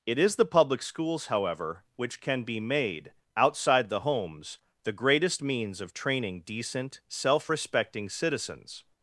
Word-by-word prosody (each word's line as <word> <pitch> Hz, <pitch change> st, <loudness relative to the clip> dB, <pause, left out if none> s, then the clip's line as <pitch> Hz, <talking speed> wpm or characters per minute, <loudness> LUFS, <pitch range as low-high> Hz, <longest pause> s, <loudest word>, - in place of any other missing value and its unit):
It 115 Hz, +1 st, -1 dB
is 205 Hz, 0 st, +5 dB
the 230 Hz, -, +6 dB
public 150 Hz, -6 st, +5 dB
schools, 160 Hz, -1 st, -4 dB
however, 100 Hz, -, -2 dB
which 120 Hz, -1 st, -6 dB
can 130 Hz, -3 st, -1 dB
be 115 Hz, -1 st, -4 dB
made, 110 Hz, -, -1 dB, 0.2 s
outside 125 Hz, -5 st, +5 dB
the -, -, -1 dB
homes, 80 Hz, -, -4 dB, 0.3 s
the 110 Hz, -, -2 dB
greatest 145 Hz, -, +3 dB
means 115 Hz, -9 st, -3 dB
of 95 Hz, -2 st, -10 dB
training 115 Hz, -, -2 dB
decent 120 Hz, -, -6 dB
self 155 Hz, +2 st, +1 dB
respecting 110 Hz, -9 st, -1 dB
citizens. 140 Hz, +1 st, -4 dB
130 Hz, 145 wpm, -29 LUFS, 110-145 Hz, 0.3 s, the